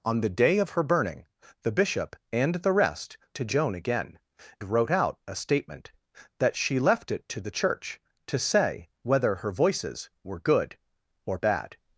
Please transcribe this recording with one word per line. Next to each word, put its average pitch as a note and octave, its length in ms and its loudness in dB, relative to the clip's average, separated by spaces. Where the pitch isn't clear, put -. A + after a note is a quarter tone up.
On A2+ 180 0
the G#2 120 0
day C3+ 240 4
of G3+ 140 0
her E3+ 100 0
burning, B2 460 0
the A2+ 100 0
Bishop G#2+ 440 -2
and C3+ 240 0
the F3+ 160 0
rest E3+ 480 0
to C3+ 100 -4
Joan C3+ 300 0
again, G2 460 -4
wrote A2+ 280 0
out D#3 360 0
a F#2+ 80 -10
statement - 560 -4
that - 180 2
she - 240 -2
left D#3 320 2
it - 180 -6
to - 120 -8
the G2+ 160 -10
Church - 420 -2
to C3+ 100 -2
say A2+ 520 0
whether A#2 360 2
her G#2 140 -4
Voices F#2+ 600 -2
were F#2 160 -8
good G2+ 380 2
or F#2+ 140 -2
bad. G2+ 380 0